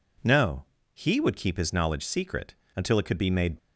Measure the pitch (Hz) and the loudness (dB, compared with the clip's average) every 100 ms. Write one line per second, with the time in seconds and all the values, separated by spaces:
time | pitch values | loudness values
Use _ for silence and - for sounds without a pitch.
0 | _ _ 110 147 107 69 - _ _ - | _ _ 2 4 2 -2 -12 _ _ -6
1 | 151 262 302 98 98 87 82 90 80 76 | 0 2 0 0 -4 -2 -2 0 0 -2
2 | - - 185 - - _ _ - 90 107 | -4 -6 -4 -8 -10 _ _ -8 2 2
3 | - 87 92 90 87 76 _ | 2 0 2 2 0 -4 _